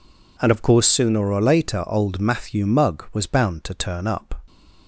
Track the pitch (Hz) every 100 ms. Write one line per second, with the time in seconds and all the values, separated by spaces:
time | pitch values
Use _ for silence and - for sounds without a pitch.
0 | - - _ - 120 113 - 120 - -
1 | 117 110 101 101 113 165 - 98 87 107
2 | 101 92 104 120 - 107 101 127 131 78
3 | - 113 - 135 110 82 - 92 - 87
4 | 101 98 - - - - - -